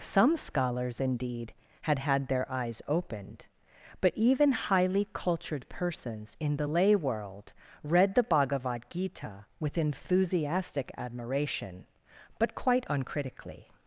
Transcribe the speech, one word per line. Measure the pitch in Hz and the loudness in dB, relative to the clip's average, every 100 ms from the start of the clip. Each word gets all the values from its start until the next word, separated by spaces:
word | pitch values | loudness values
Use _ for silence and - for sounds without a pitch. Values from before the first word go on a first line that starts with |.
Some | - 196 240 | 2 4 4
scholars, | 330 - 143 127 123 123 120 | 4 0 0 0 0 -4 0
indeed, | 135 123 123 120 117 - _ _ | 0 0 -2 -4 -8 -12 _ _
had | - 143 | 0 0
had | 147 139 131 | 2 0 2
their | 131 - | -2 -2
eyes | 131 120 113 - | -4 -4 -6 -2
opened, | 160 - 107 98 117 - _ _ - - - | -2 -2 -10 -10 -16 -20 _ _ -20 -20 0
but | 185 | 0
even | - 226 262 294 | 4 2 6 4
highly | 233 - 185 185 190 202 | 4 2 2 4 0 -2
cultured | - 185 165 - 143 - | -2 -2 -2 -2 -6 -6
persons | - 180 - 120 110 104 - | -4 -4 -2 -6 -8 -10 -4
in | 151 147 | -2 0
the | 147 | 0
lay | 160 196 202 | 4 4 4
world | 147 110 101 98 - - - - | 2 -2 -6 -12 -18 -20 -20 -14
read | 147 175 196 | 0 4 4
the | 196 | 2
Bhagavad | 233 156 135 139 127 120 - | 4 2 4 0 -2 -6 -6
Gita | 170 185 - 117 98 - _ | -6 -6 -6 -12 -12 -20 _
with | 151 170 | -2 0
enthusiastic | 151 143 - 185 185 180 147 175 185 143 - - | 0 -2 0 2 2 0 0 -2 -2 -4 -6 -8
admiration | 123 120 120 135 147 - 104 90 - _ _ - - - | -8 -8 -4 -2 -2 -4 -8 -12 -18 _ _ -20 -20 -2
but | 233 - | -2 0
quite | 262 247 - | 0 0 0
uncritically. | 143 127 151 139 - 90 80 - - | -2 -2 -4 -6 -10 -14 -14 -18 -20